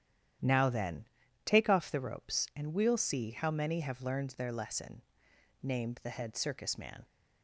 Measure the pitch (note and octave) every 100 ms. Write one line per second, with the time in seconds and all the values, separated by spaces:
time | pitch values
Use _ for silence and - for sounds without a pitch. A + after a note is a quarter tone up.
0 | _ _ _ _ B2+ C3+ C3+ A#2 F#2 D#2
1 | - _ _ _ - G#3+ G#3+ F#3 - C#3+
2 | B2+ - - - - - D3+ E3+ A3 A#3+
3 | - C3+ A2+ A2+ D#3+ D#3 D3+ E3+ C#3+ B2+
4 | B2+ C3+ C3+ - B2 A#2 G#2+ - - -
5 | - _ _ _ _ _ C3+ B2+ A#2 B2
6 | A#2+ - A#2 - D3+ B2+ - - C2+ -
7 | - _ _ _